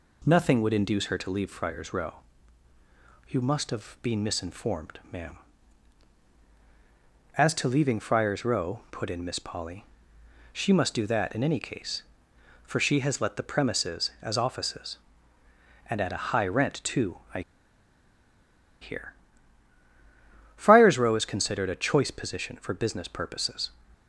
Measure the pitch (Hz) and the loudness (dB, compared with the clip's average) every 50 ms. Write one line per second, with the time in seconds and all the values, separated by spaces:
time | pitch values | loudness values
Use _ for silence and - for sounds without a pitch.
0 | _ _ _ _ - 143 160 175 170 - 139 117 110 110 110 104 101 92 107 101 | _ _ _ _ 2 4 4 4 6 4 2 4 4 2 2 2 2 2 0 -2
1 | - - 95 90 - 95 92 101 98 92 - - - 82 80 78 78 - - 92 | 0 -2 -4 -4 -4 -4 -4 -4 -4 -6 -6 -8 -8 -6 -6 -8 -12 -6 -6 -6
2 | 82 76 - - - - _ - - - - _ _ - - - - _ _ - | -6 -6 -10 -14 -20 -20 _ -20 -20 -20 -20 _ _ -20 -20 -20 -20 _ _ -20
3 | - - - - - - - 135 123 127 147 143 - - 127 110 - - - _ | -20 -20 -20 -20 -14 -4 -4 -2 0 0 0 -2 -2 -6 -6 -8 -8 -16 -20 _
4 | - 123 113 104 104 107 98 - 98 87 - - - 120 98 78 80 - - - | -4 -2 -2 0 0 -2 -2 -4 -6 -8 -10 -6 -4 -4 -4 -4 -8 -14 -18 -20
5 | - - - 92 82 76 - - - _ _ _ _ - _ _ _ - _ _ | -18 -14 -12 -12 -12 -12 -16 -20 -20 _ _ _ _ -20 _ _ _ -20 _ _
6 | - _ _ _ _ _ _ _ - _ - _ - - - - - _ _ _ | -20 _ _ _ _ _ _ _ -20 _ -20 _ -20 -20 -20 -20 -20 _ _ _
7 | _ - _ _ _ _ - - 147 160 160 - - 131 123 151 156 135 117 101 | _ -20 _ _ _ _ 2 4 4 4 4 0 -2 0 2 2 2 2 0 -2
8 | - - 120 113 110 104 101 92 - 117 120 104 85 87 101 113 - - - - | 0 2 2 2 4 2 0 -2 -2 0 0 0 0 -2 -6 -8 -12 -16 -10 -8
9 | - 98 90 87 90 87 85 - - - - 90 85 82 87 101 - - - - | -6 -6 -6 -6 -6 -6 -8 -8 -10 -10 -10 -10 -10 -10 -12 -14 -18 -20 -20 -20
10 | - - - - - - - - - - - - - - 196 175 127 - - 123 | -20 -20 -20 -20 -20 -20 -20 -20 -20 -16 -10 -4 2 4 4 4 4 2 0 -2
11 | 107 101 117 107 92 - - 107 127 156 160 110 - - - - - - - - | 0 0 0 0 0 -2 -2 -2 0 0 0 -2 -4 -10 -14 -14 -10 -10 -10 -10
12 | - - - _ _ _ _ - - - - - - - - 123 - - 147 143 | -12 -16 -20 _ _ _ _ -20 -20 -20 -20 -20 -18 -4 -2 -2 0 2 2 2
13 | 127 143 127 - 113 104 - - - - - 147 143 120 98 - - 90 82 85 | 2 0 -2 -2 -2 -4 -4 -6 -10 -2 0 0 0 2 0 -2 -4 -4 -4 -6
14 | - - - - - 113 107 117 117 131 - - - - - - - - - - | -6 -8 -8 -10 -8 -4 -2 -2 -2 -2 -4 -6 -8 -8 -8 -10 -14 -14 -14 -16
15 | _ _ _ _ _ _ _ _ _ - _ _ - - - - - - 117 104 | _ _ _ _ _ _ _ _ _ -20 _ _ -20 -20 -20 -20 -8 -8 -4 -4
16 | 98 - - - - - - 120 101 92 92 127 139 107 - - - - - 151 | -4 -4 -4 -8 -4 0 0 0 0 0 0 0 0 0 -4 -8 -10 -4 -2 0
17 | 113 90 - - - - - - - _ _ _ _ _ _ _ _ _ _ _ | -2 -2 -4 -10 -18 -12 -10 -10 -10 _ _ _ _ _ _ _ _ _ _ _
18 | _ _ _ _ _ _ _ _ _ _ _ _ _ _ - _ - - - - | _ _ _ _ _ _ _ _ _ _ _ _ _ _ -20 _ -12 -10 -10 -10
19 | - - - - - _ _ - _ - _ - _ _ _ _ _ _ _ - | -10 -12 -20 -20 -20 _ _ -20 _ -20 _ -20 _ _ _ _ _ _ _ -20
20 | - - - - - - - - - - - - - - 214 233 233 196 147 123 | -20 -20 -20 -20 -20 -20 -20 -20 -20 -20 -20 2 10 10 12 12 12 10 8 6
21 | 123 113 110 110 - - - 101 - - 104 101 95 92 87 - - - - 147 | 4 2 2 2 0 -2 -2 -4 -2 -2 -2 -2 -2 -2 -2 -4 -2 2 2 2
22 | 120 - - - - - - 87 - - - - - - 95 - 113 107 - 95 | 2 2 -4 -8 -8 -8 -6 -8 -8 -8 -10 -12 -8 -8 -4 -2 -2 -2 -2 -6
23 | 87 - - - 85 - - - - - - - - - - - - - - _ | -10 -10 -8 -8 -8 -8 -6 -6 -6 -6 -6 -6 -10 -10 -10 -20 -20 -20 -20 _
24 | _ | _